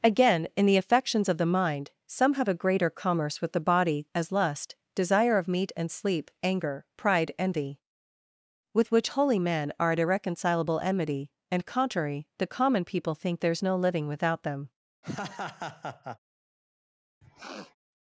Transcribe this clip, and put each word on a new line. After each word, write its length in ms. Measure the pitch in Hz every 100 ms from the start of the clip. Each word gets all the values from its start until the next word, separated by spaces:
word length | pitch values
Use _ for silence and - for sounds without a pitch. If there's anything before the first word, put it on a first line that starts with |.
Again, 440 | 233 208 254 170 165
in 100 | -
the 120 | 202 196
affections 520 | - 247 - 220 196
of 80 | 165
the 80 |
mind, 460 | 170 185 180 143 143 _ _
some 260 | - 262
have 140 | 269 214
a 80 |
greater 340 | 175 190 190 170
commerce 500 | - 190 170 147 -
with 140 | 165
the 60 | 170
body 480 | 156 180 175 147 147
as 180 | 175 165
lust, 440 | 196 170 143 - - _
desire 420 | - 180 196 240 214
of 120 | 175
meat 220 | 180 190 -
and 160 | 165
sleep, 380 | - 202 170 - _
anger, 440 | 185 190 156 139 _ -
pride, 380 | 208 180 160 -
envy; 440 | 190 165 139 143 _ _ _ _ _ _ _ _ _
with 180 | 214 226
which 200 | 226 -
holy 280 | 269 285 208
men 360 | 175 160 147 -
are 140 | 170
at 80 | 165
irreconcilable 800 | 165 190 190 170 180 170 156 160
enmity, 500 | 180 190 151 139 139 _ _
and 140 | 180 -
contrary, 600 | 254 262 180 147 143 - -
the 80 | 190
common 400 | - 269 233 175
people 280 | 180 165
think 260 | 151 180 170
there's 220 | 175 165
no 140 | 190 185
living 320 | 180 175 147
without 360 | 147 165 165
them. 260 | 160 143 143 _ _ _ - - 190 - 175 - 160 - 151 - 131 117 _ _ _ _ _ _ _ _ _ _ - _ - 214 - _ _ _